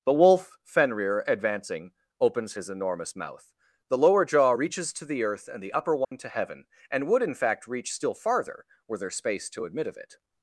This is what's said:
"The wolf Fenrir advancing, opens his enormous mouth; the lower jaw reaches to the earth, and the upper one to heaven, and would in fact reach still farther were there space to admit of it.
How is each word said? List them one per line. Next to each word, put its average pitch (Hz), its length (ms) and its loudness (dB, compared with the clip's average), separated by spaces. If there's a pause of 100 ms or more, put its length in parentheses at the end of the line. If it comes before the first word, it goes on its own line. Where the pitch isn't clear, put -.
"The 135 100 2
wolf 180 500 6
Fenrir 104 640 0
advancing, 101 640 -2 (280)
opens 113 360 0
his 95 160 -10
enormous 92 480 -6
mouth; 78 340 -12 (380)
the 127 80 2
lower 180 260 6
jaw 139 300 4
reaches 156 420 -4
to - 140 -14
the 139 180 -4
earth, 104 240 -6
and 123 140 -12
the 95 100 -10
upper 156 240 0
one 131 220 -4
to 127 100 -14
heaven, 87 380 -6 (240)
and 135 180 -4
would 240 140 2
in 170 120 -2
fact 113 320 -2
reach 123 280 -8
still 120 220 -4
farther - 520 -4 (220)
were 110 100 -6
there 92 140 -6
space 101 380 -6
to 90 160 -8
admit 117 200 -8
of 95 100 -10
it. - 200 -20 (260)